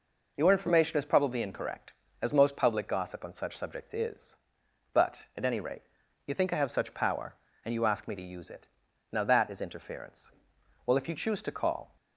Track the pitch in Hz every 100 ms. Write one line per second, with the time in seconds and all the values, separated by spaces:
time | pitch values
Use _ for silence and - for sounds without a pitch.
0 | _ _ _ - 165 196 - 165 156 147
1 | - 151 139 120 101 92 80 - - _
2 | _ _ 117 143 139 - 123 107 104 98
3 | 92 - 87 - 90 - 92 80 - 92
4 | 110 - - - _ _ _ _ _ -
5 | - - - - 127 117 76 - _ _
6 | _ _ - 139 185 165 135 - 110 -
7 | 104 78 55 - _ _ - 117 113 104
8 | - 98 92 90 85 - - _ _ _
9 | _ 107 104 123 104 98 92 85 - 73
10 | 55 - - _ _ _ _ _ - 135
11 | 135 156 220 208 - - 95 - - _
12 | _